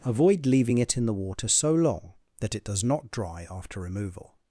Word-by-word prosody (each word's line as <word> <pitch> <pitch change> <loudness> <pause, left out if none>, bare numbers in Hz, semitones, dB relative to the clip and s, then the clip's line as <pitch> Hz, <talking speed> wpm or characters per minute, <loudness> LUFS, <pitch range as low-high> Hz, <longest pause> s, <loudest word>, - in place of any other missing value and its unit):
Avoid 150 - +3
leaving 125 -2 +3
it 120 0 +1
in 120 - 0
the 110 - 0
water 95 +2 -7
so 150 +7 +5
long 160 - 0 0.3
that 110 0 -4
it 105 - -9
does 100 -2 -3
not 125 -2 -2
dry 85 -8 -8
after 95 +2 -13
removal. 95 +1 -10
115 Hz, 200 wpm, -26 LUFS, 95-130 Hz, 0.3 s, so